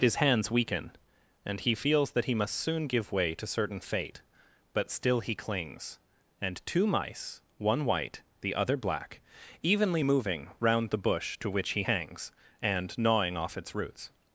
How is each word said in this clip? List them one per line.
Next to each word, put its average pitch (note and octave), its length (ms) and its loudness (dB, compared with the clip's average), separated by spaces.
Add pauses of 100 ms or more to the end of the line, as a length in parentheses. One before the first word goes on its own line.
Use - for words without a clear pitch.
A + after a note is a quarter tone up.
His A#2+ 140 6
hands B2+ 340 4
weaken, A2+ 440 0 (520)
and G2+ 140 -2
he A#2 160 2
feels D3 380 2
that A#2+ 120 2
he C3 80 0
must G#2+ 220 2
soon D#3+ 320 -2
give A#2 240 0
way F2 240 2
to - 100 -6
certain G2+ 340 -2
fate; - 440 -6 (500)
but G#2 160 0
still B2+ 300 2
he A2 160 -4
clings, - 680 -6 (400)
and F#2+ 260 -4
two G3 220 2
mice, - 540 -2 (160)
one A2+ 260 2
white, E2+ 380 -2 (180)
the G2+ 160 -4
other G#2 220 2
black, F#2 420 -4 (420)
evenly F#3 400 2
moving G2+ 500 0 (100)
round A2+ 300 4
the G#2 140 -2
bush F#2+ 340 0
to G#2+ 120 -2
which F#2+ 200 -2
he G#2 120 -2
hangs, F#2 500 -2 (300)
and F#2 380 -2
gnawing G#2+ 400 2
off E2 180 -4
its - 180 -10
roots. - 380 -6 (240)